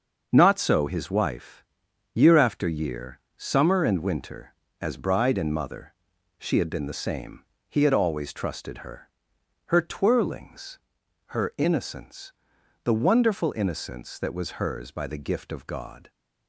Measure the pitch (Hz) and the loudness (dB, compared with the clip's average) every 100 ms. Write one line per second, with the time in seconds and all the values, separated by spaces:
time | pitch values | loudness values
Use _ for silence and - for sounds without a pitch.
0 | _ _ _ 127 180 196 - 90 73 87 | _ _ _ 8 8 6 2 2 2 -2
1 | 78 101 90 62 - - _ _ _ _ | -2 0 0 -4 -14 -20 _ _ _ _
2 | _ 110 151 165 123 - 87 78 76 58 | _ 4 6 8 4 2 -2 -2 -4 -6
3 | 64 - _ _ - 139 160 190 143 92 | -10 -16 _ _ -2 2 4 4 2 2
4 | 87 78 - 57 57 _ _ _ 82 67 | 0 -2 -6 -16 -16 _ _ _ -6 -4
5 | 92 95 127 104 80 78 71 57 - _ | 0 2 2 0 0 -2 -4 -8 -14 _
6 | _ _ _ _ - 120 82 78 71 - | _ _ _ _ -2 0 0 -2 -4 -6
7 | - 73 57 55 _ _ _ 147 143 123 | -6 -6 -8 -16 _ _ _ 0 2 4
8 | 90 76 71 - 85 - - 67 - 60 | 2 0 -6 -6 -6 -6 -12 -12 -12 -16
9 | - _ _ _ _ _ _ 175 170 - | -20 _ _ _ _ _ _ 0 0 0
10 | 202 247 143 58 - - - - _ _ | 2 2 0 -6 -12 -18 -18 -18 _ _
11 | _ _ _ 120 101 - 160 156 - 67 | _ _ _ -2 -2 0 0 0 -2 -12
12 | - - - _ _ _ _ _ - 110 | -14 -18 -20 _ _ _ _ _ 0 2
13 | 139 240 226 202 160 - 98 80 - 62 | 4 4 2 0 -4 0 -2 -2 -8 -10
14 | - - 80 87 87 - 87 60 62 - | -12 -6 -6 -4 -6 -4 -4 -4 -8 -8
15 | 73 73 71 87 - 73 - 71 58 58 | -6 -6 -4 -4 -4 -10 -8 -8 -8 -16
16 | - _ _ _ | -20 _ _ _